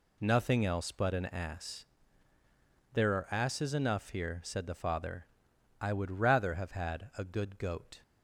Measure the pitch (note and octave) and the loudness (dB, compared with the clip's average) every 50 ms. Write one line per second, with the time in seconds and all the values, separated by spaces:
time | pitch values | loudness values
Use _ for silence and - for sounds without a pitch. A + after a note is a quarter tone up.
0 | _ _ _ _ G#2 G#2 A#2 B2 - - B2+ A#2+ G#2+ F#2+ F2 F2 - - - - | _ _ _ _ 2 4 4 4 6 4 4 4 4 4 2 0 -2 -4 -2 0
1 | G2+ F#2 F#2 F2+ F2+ - - F2+ F2 D#2 D#2 E2 - - - - - _ _ _ | 0 2 2 0 -2 -2 -4 -4 -4 -4 -6 -8 -10 -12 -12 -12 -14 _ _ _
2 | - _ _ _ _ _ _ _ _ _ _ _ _ _ _ _ _ _ - A#2 | -20 _ _ _ _ _ _ _ _ _ _ _ _ _ _ _ _ _ 2 4
3 | A2 G#2 G2 F#2+ - - G2+ G#2+ A#2+ C3 - - D3+ C#3 C#3 D3 C#3 B2 G#2+ G2 | 4 4 4 2 0 -2 -2 0 0 0 0 -2 -2 -2 0 0 2 2 0 0
4 | - - - F#2+ E2+ E2 E2+ F2 - - - G2 F2 F2 F2 - - F2+ E2 D#2+ | -2 -4 -4 -2 -2 -2 -4 -6 -8 -6 -6 -4 -4 -4 -8 -2 -2 0 0 0
5 | F2 E2+ F2 F2 E2+ _ _ _ _ _ _ _ _ _ _ _ - G#2 G#2 G2 | -2 -6 -8 -8 -12 _ _ _ _ _ _ _ _ _ _ _ -2 0 0 0
6 | G2 F#2 F#2 F#2+ A2 A#2+ C3+ B2+ G2+ F2+ D#2+ F2 G2 - - F#2 F2 E2 E2 D#2+ | 0 -2 -2 2 4 6 6 6 4 0 -2 -2 -6 -6 -4 -4 -4 -4 -4 -6
7 | F#2 A#2 - - G2 F#2 F2+ G#2+ G2+ G2 G2 - G2+ F2+ E2+ E2 - - - - | -8 -10 -8 -8 -8 -4 -2 -4 -4 -4 -6 -6 -4 -4 -4 -4 -8 -14 -20 -20
8 | - _ _ _ | -20 _ _ _